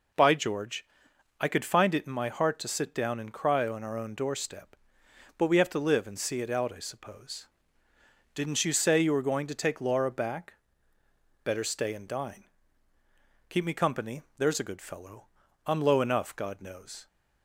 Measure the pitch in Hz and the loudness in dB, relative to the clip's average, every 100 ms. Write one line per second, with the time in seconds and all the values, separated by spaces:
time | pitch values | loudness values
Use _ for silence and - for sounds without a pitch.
0 | _ - 143 156 117 101 113 - _ _ | _ 6 6 6 0 -4 -8 -12 _ _
1 | _ _ _ _ 147 147 - 175 196 156 | _ _ _ _ -2 -2 2 4 4 2
2 | 135 127 120 - 160 156 120 - 143 - | -4 -4 -4 0 0 0 -8 -6 -4 -2
3 | 117 117 110 - 147 143 117 110 110 113 | -2 -4 -8 -2 2 2 0 -4 -6 -6
4 | 113 107 135 139 - 98 - - _ _ | -8 -6 -4 -4 -8 -12 -18 -20 _ _
5 | _ - - - 160 175 180 151 151 139 | _ -20 -20 -2 4 6 4 2 2 2
6 | 101 101 - 127 117 123 123 92 - 113 | 2 -8 -6 -4 -2 -2 -2 -6 -14 -14
7 | - 98 120 - - _ _ _ _ _ | -18 -18 -16 -16 -16 _ _ _ _ _
8 | _ _ _ - 147 147 170 147 - 160 | _ _ _ -6 -4 0 0 2 6 6
9 | 160 143 131 135 147 147 160 151 127 131 | 6 4 2 -2 -4 -2 -2 0 0 2
10 | 131 127 117 143 - _ _ _ _ _ | 0 0 -4 -4 -12 _ _ _ _ _
11 | _ _ _ _ - 110 113 - 110 107 | _ _ _ _ -4 -2 -2 -2 -4 -4
12 | 98 123 131 - _ _ _ _ _ _ | -6 -6 -6 -12 _ _ _ _ _ _
13 | _ _ _ _ _ 180 170 156 160 131 | _ _ _ _ _ -4 -2 0 0 0
14 | 110 135 - - 147 151 - 92 - 90 | -8 -12 -16 0 0 0 -6 -10 -12 -14
15 | 92 110 _ _ _ _ - 156 147 135 | -14 -20 _ _ _ _ -2 2 4 4
16 | 123 123 - - 101 101 92 92 87 - | 4 0 0 -8 -8 -8 -14 -16 -16 -18
17 | - _ _ _ | -18 _ _ _